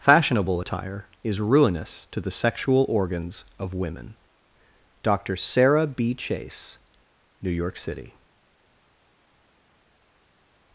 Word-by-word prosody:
Fashionable 120 Hz, -, +6 dB
attire 95 Hz, +2 st, -6 dB, 0.2 s
is 105 Hz, -2 st, -2 dB
ruinous 110 Hz, -, +3 dB
to -, -, -4 dB
the -, -, -5 dB
sexual 130 Hz, +3 st, +3 dB
organs 90 Hz, -1 st, -2 dB
of 95 Hz, -2 st, -7 dB
women. 85 Hz, -10 st, -7 dB, 0.9 s
Doctor 100 Hz, -1 st, 0 dB
Sarah 130 Hz, -, +5 dB
B. 125 Hz, -3 st, -1 dB
Chase, 130 Hz, -, -6 dB, 0.6 s
New 95 Hz, -, -3 dB
York 85 Hz, +1 st, -3 dB
City. -, -, -9 dB
100 Hz, 95 wpm, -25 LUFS, 90-125 Hz, 0.9 s, Fashionable